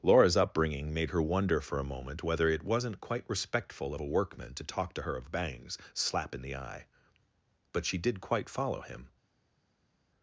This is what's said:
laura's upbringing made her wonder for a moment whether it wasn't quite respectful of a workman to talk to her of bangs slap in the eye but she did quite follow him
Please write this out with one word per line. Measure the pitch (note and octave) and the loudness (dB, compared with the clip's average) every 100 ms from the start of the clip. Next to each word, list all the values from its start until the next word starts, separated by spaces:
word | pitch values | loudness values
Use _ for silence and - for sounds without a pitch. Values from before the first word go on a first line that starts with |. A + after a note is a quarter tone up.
laura's | E2+ A#2+ G2 | 8 8 10
upbringing | F#2+ F#2 - D#2+ C#2 D2+ | 6 4 4 2 0 -2
made | D#2+ D#2 | 0 0
her | F2 | 2
wonder | D#2 F#2 G2 D#2 | 2 2 4 2
for | - C#2+ | 0 -4
a | |
moment | C#2 C2 B1+ C#2 | -2 -6 -6 -4
whether | E2 D#2+ D#2+ | -2 2 4
it | D#2 | 2
wasn't | D#2 A2+ B2 G#2 | 0 -2 -2 -8
quite | - A#2+ - | -6 -6 -4
respectful | G2+ - A#2 - - C#2 | -6 -2 -4 -4 -8 -6
of | D2 | -4
a | |
workman | D2 E2+ G2+ - B1 | 0 2 0 -6 -12
to | C2 | -10
talk | - - F#2 | -6 -4 -4
to | - | -4
her | C#2+ C2 | -4 -6
of | - | -4
bangs | E2+ E2+ B1 - - - | -4 -2 -6 -12 -14 -10
slap | - - F2 D2+ | -6 -2 -2 -4
in | C2 | -8
the | C2 | -8
eye | C2+ B1 G1+ - _ _ _ _ _ _ _ _ | -8 -8 -12 -16 _ _ _ _ _ _ _ _
but | - | -4
she | - F#2 | -2 0
did | A#2+ G2 | -2 -2
quite | - A2+ - | -2 -2 -2
follow | - C3+ E2 | -4 -4 -4
him | - - B1+ _ _ _ _ _ _ _ _ _ _ _ | -8 -14 -14 _ _ _ _ _ _ _ _ _ _ _